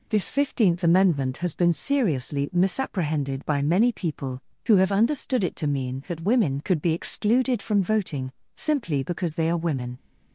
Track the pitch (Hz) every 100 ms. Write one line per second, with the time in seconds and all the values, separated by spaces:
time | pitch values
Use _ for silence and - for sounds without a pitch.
0 | _ 214 - - 285 - 202 170 165 180
1 | 196 143 131 131 175 - 175 165 - 285
2 | 220 135 - 139 143 175 185 - 262 -
3 | 151 156 135 135 - 143 143 180 240 -
4 | 170 - 135 131 - _ - 196 190 196
5 | 233 294 - 254 190 - 147 143 127 131
6 | - 160 165 254 160 139 - 165 170 160
7 | - - 208 247 254 240 - 208 180 214
8 | - 139 131 _ - - - 294 - 143
9 | 139 170 170 156 160 170 165 135 123 123
10 | _ _ _